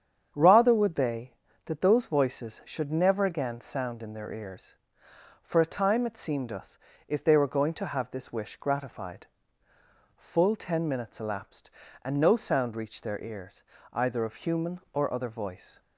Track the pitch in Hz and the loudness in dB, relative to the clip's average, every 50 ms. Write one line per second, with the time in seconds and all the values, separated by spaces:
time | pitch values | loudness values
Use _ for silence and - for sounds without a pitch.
0 | _ _ _ _ _ _ _ 147 151 180 202 226 240 240 233 214 208 196 160 - | _ _ _ _ _ _ _ 6 8 10 10 10 8 6 4 4 2 0 2 0
1 | 135 120 117 113 120 - _ _ _ _ _ _ _ - 156 - - 185 220 247 | 0 0 0 -4 -10 -12 _ _ _ _ _ _ _ -8 -4 2 4 6 6 4
2 | 233 - 160 143 135 127 - - 123 113 - - - - - - 156 143 151 160 | 2 2 2 2 2 2 0 -6 -8 -10 -10 -14 -10 -8 -4 -4 -2 -2 0 2
3 | 175 190 190 196 202 190 160 160 135 123 117 120 - - - 139 127 123 117 113 | 4 2 4 2 0 0 0 -2 -4 -4 -4 -6 -8 -6 -4 -4 -4 -4 -6 -8
4 | 113 107 107 110 107 - - 110 107 95 95 - - - - _ _ _ _ _ | -10 -10 -10 -8 -8 -8 -8 -8 -8 -10 -10 -12 -14 -18 -18 _ _ _ _ _
5 | _ - - - - - - _ _ - - 170 160 160 - - 202 196 214 247 | _ -20 -20 -20 -20 -20 -20 _ _ 0 2 2 2 2 0 0 0 2 2 2
6 | 247 233 - - - - 147 139 131 113 110 92 - - - _ _ - - _ | 0 -4 -4 -4 -2 -2 -2 -2 -4 -6 -8 -10 -10 -14 -20 _ _ -20 -20 _
7 | _ _ 147 143 _ 165 156 151 143 131 - 143 143 156 160 - 202 147 139 139 | _ _ -6 0 _ 4 6 6 4 2 2 0 0 0 -2 -4 -8 -4 -4 -4
8 | 123 - - 131 - - - 113 104 - - _ - 143 139 143 135 127 - - | -4 -4 -8 -10 -10 -6 -6 -6 -6 -6 -12 _ -2 -2 -2 -2 -4 -10 -10 -10
9 | 101 90 87 - - _ _ _ _ _ _ _ _ _ _ _ _ _ _ _ | -10 -10 -10 -12 -18 _ _ _ _ _ _ _ _ _ _ _ _ _ _ _
10 | _ _ _ _ - - - 170 175 202 220 - - - 170 165 165 156 135 123 | _ _ _ _ -20 -2 2 2 2 2 2 -2 -4 -4 -2 -2 0 -2 -2 -4
11 | 117 - - - 113 107 104 98 - _ - - - - _ - - - - - | -6 -8 -8 -6 -4 -4 -4 -6 -8 _ -16 -16 -16 -16 _ -20 -20 -20 -20 -12
12 | _ - 143 143 147 175 226 226 - - 170 135 127 120 107 113 110 107 - - | _ -4 0 4 4 4 4 4 2 0 0 0 0 -2 -4 -6 -8 -6 -8 -8
13 | - 113 104 - - 113 110 98 92 92 - - _ _ - - - - - 120 | -6 -6 -6 -6 -6 -8 -10 -10 -12 -14 -16 -18 _ _ -20 -20 -20 -8 -2 -2
14 | 123 127 117 120 113 110 - - - 170 165 165 165 170 180 175 _ _ - 143 | -2 0 0 -2 -2 -2 -6 -6 -4 -2 -2 -2 -4 -6 -8 -10 _ _ -4 -2
15 | 147 - - 123 123 117 110 117 104 95 92 - - - - - _ _ _ | -2 -2 -2 -4 -4 -6 -6 -6 -6 -6 -6 -10 -14 -16 -16 -18 _ _ _